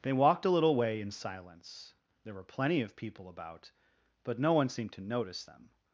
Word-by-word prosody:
They 135 - -1
walked 145 +8 +5
a - - +4
little 160 -4 +5
way 115 -3 0
in 100 -1 -8
silence. 95 -5 -12 0.3
There 110 - -13
were 95 -1 -14
plenty 135 - 0
of 110 -4 -8
people 100 -4 -13
about, 80 -2 -15 0.5
but 120 -1 -6
no 155 +4 +3
one 145 -5 +4
seemed 115 -5 -8
to - - -15
notice 100 -4 -5
them. - - -24
115 Hz, 200 wpm, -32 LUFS, 95-135 Hz, 0.5 s, walked